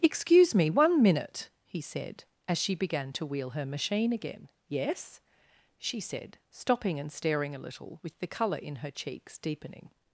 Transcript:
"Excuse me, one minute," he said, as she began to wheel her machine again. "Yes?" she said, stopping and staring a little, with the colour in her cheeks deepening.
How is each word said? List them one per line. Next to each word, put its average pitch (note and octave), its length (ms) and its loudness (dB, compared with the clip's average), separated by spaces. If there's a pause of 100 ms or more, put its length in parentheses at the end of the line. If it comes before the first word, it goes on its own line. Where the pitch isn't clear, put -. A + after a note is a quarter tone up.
"Excuse E4+ 520 6
me, D#3+ 160 6
one D4+ 320 6
minute," D#3 480 2 (120)
he - 160 -8
said, - 440 -8 (240)
as E3+ 100 0
she - 160 -2
began D3 400 -2
to - 120 -6
wheel C#3 260 -4
her C3+ 160 -4
machine G#3 440 0
again. - 380 -8 (180)
"Yes?" - 540 -4 (560)
she - 220 -6
said, - 400 -10 (100)
stopping G#3+ 500 0
and D3 120 -8
staring D3 420 -2
a C3 80 -10
little, - 400 -12
with - 160 -12
the - 80 -6
colour G3 320 -2
in D3 200 -8
her C#3 140 -8
cheeks - 460 -12
deepening. - 540 -8 (240)